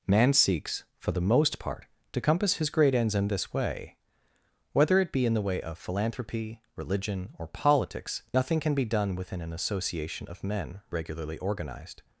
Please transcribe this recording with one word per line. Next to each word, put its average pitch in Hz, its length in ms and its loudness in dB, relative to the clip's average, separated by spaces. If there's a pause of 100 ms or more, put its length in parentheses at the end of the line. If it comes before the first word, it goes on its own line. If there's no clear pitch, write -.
Man 117 260 6
seeks, - 500 2 (140)
for - 140 -2
the 87 100 -2
most 117 380 2
part, - 260 -8 (280)
to 131 80 -2
compass 175 340 2
his 151 140 -2
great 147 240 4
ends 113 220 2
in 101 120 2
this 104 260 -4
way. 82 420 -4 (800)
Whether 156 260 6
it 185 120 0
be 127 140 2
in 113 80 4
the 110 80 2
way 95 200 0
of 80 160 -6
Philanthropy, 110 840 -4 (140)
Religion, 95 640 -2
or 82 100 -6
Politics, - 760 0 (100)
nothing 143 260 2
can 151 140 0
be 139 120 2
done 104 300 0
within 90 260 -4
an 82 120 -6
association 82 760 -4
of - 160 -10
men 95 460 -4
regularly 80 480 -4
organized. 82 640 -6 (180)